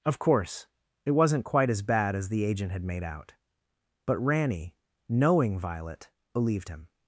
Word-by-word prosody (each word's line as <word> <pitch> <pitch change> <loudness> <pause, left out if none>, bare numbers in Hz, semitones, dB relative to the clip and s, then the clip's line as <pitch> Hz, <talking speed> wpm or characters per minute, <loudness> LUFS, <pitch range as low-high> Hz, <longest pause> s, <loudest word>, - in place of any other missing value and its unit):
Of - - 0
course, - - +1 0.4
it 145 - +2
wasn't 150 -5 +4
quite 135 +4 +3
as 110 -4 0
bad 105 -1 +1
as 95 -1 -4
the 110 -1 -1
agent 100 -2 -2
had 95 -1 -6
made 90 -1 -5
out. 75 -3 -11 0.7
But - - +1
Ranny, 125 - 0 0.3
knowing 125 - +4
Violet, 80 -3 -9 0.2
believed 110 -5 -1
him. 80 -1 -14
105 Hz, 160 wpm, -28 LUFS, 90-125 Hz, 0.7 s, wasn't